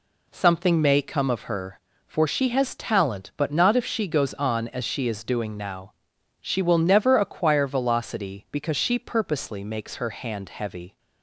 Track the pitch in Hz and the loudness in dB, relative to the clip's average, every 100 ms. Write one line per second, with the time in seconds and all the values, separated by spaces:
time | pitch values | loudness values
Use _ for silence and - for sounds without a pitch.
0 | _ _ _ - 180 170 185 165 151 143 | _ _ _ 2 2 4 2 4 4 4
1 | - 151 135 120 - 101 95 - _ _ | 2 -2 0 -2 -4 -6 -6 -12 _ _
2 | _ - 156 - 254 247 269 - - 214 | _ 0 0 2 0 0 -2 -4 0 2
3 | 147 101 - - 143 151 185 233 - - | 2 -2 -10 -4 0 4 4 4 0 -4
4 | 196 151 139 - 139 117 117 127 123 - | 0 2 0 0 -2 0 -2 -6 -6 -2
5 | 123 110 - 120 110 104 101 95 95 _ | -2 -2 -2 -2 -2 -6 -8 -10 -14 _
6 | _ _ _ _ - - 175 170 165 202 | _ _ _ _ -6 -2 2 4 6 4
7 | 254 254 202 - 165 147 139 135 123 117 | 6 4 2 0 2 2 2 0 2 0
8 | - 107 98 98 _ 147 - 147 - 240 | 0 -6 -6 -10 _ -6 -2 -2 -2 -4
9 | - 233 - 151 - 101 104 110 - - | -2 -4 -2 -4 -4 -8 -6 -6 -8 -6
10 | 117 - 117 104 95 - 104 90 90 _ | -6 -6 -8 -6 -8 -6 -6 -6 -12 _
11 | _ _ | _ _